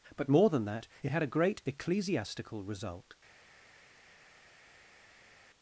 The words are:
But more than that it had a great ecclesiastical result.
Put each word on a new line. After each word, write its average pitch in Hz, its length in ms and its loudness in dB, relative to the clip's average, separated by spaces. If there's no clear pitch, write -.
But 135 140 -4
more 170 200 8
than 120 160 2
that 107 220 -4
it 139 80 -2
had 160 120 0
a 147 40 -2
great 165 380 2
ecclesiastical 143 960 -4
result. 95 520 -10